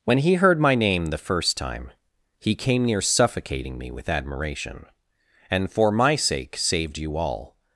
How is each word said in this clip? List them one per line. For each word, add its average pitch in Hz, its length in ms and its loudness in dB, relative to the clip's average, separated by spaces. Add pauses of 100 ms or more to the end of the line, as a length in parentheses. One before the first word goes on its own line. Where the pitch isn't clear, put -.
When 123 160 2
he 170 160 4
heard 180 240 6
my 143 140 4
name 98 340 2
the 78 100 -2
first - 400 -2
time, 62 340 -8 (480)
he 107 160 0
came 123 300 0
near 107 160 0
suffocating 67 760 0
me 64 140 -10
with - 180 -8
admiration, 71 760 -6 (680)
and 95 200 -2
for 110 200 4
my 123 240 2
sake - 420 -4
saved 80 400 -2
you 76 200 -6
all." 67 380 -6 (200)